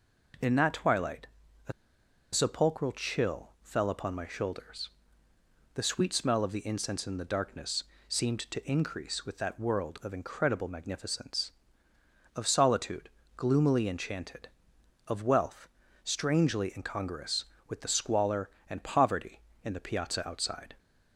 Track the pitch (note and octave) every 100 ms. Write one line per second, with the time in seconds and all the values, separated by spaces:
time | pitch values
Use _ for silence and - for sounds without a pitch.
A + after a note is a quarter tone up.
0 | _ _ _ - B2+ B2+ D#3 - D#3 G#2+
1 | E2+ - - - - - - - _ _
2 | _ _ _ - C3 - D#3 D#3 C3+ -
3 | - - G#2+ D2+ - _ - A2+ G#2 F#2+
4 | G2 F2+ E2+ - G2+ F2+ - - - _
5 | _ _ _ _ _ _ _ - - -
6 | F3+ - C3 A2+ G#2 G#2 G#2+ G#2+ - G2
7 | - F#2 F2 G2 F#2+ - F#2 - - -
8 | _ - A#2+ A#2 - - - C#3+ D#3+ -
9 | C#2+ - - - G2 - A2+ G#2+ D#2+ -
10 | G#2 F#2+ - - D3+ G#2 F2+ E2+ F2+ F#2
11 | - - - - - _ _ _ _ _
12 | _ _ _ - A2 - C3+ A#2+ - F2
13 | - _ _ - B2 C#3 D3 B2+ G#2+ F2+
14 | - G2 F2 - - _ _ _ _ _
15 | - G#2+ A2 C3 D#2+ - - _ _ _
16 | - - C#3+ D#3 D#3 G#2+ F#2+ - - G#2
17 | F#2 D#2+ - - - _ _ A2 - -
18 | - G#2+ G#2 G#2 G2 _ - G#2+ - -
19 | B2+ F2+ - - - _ A2+ F2+ - G2+
20 | E2+ - F2 E2 - - - - _ _
21 | _